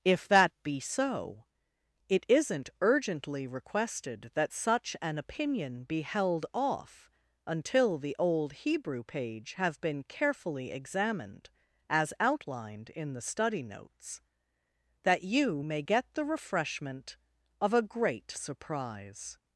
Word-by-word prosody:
If 185 -1 +4
that 190 -4 +10
be 145 -2 -3
so, 225 - -2 0.6
it 190 -1 +3
isn't 260 - +4
urgently 150 - +2
requested 130 - -4
that 155 -1 +1
such 230 +1 +1
an 160 -2 -3
opinion 150 - -3
be 160 +4 -2
held 175 -1 0
off - - -3 0.4
until 180 - +3
the 145 0 -5
old 155 -4 +1
Hebrew 285 - -2
page 115 -5 -7
have 180 -5 -1
been 145 -5 -2
carefully 170 - -2
examined 180 - -3 0.4
as 155 0 +3
outlined 120 - -1
in 150 -4 -7
the 120 - -9
study 220 - 0
notes, 100 - -12 0.8
that 180 -1 +4
you 225 - +2
may 150 0 -3
get 220 - +2
the 305 - -1
refreshment 155 - -3 0.4
of 205 +2 +3
a 240 - +7
great 225 0 -2
surprise. 120 -8 -8
160 Hz, 125 wpm, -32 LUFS, 135-220 Hz, 0.8 s, that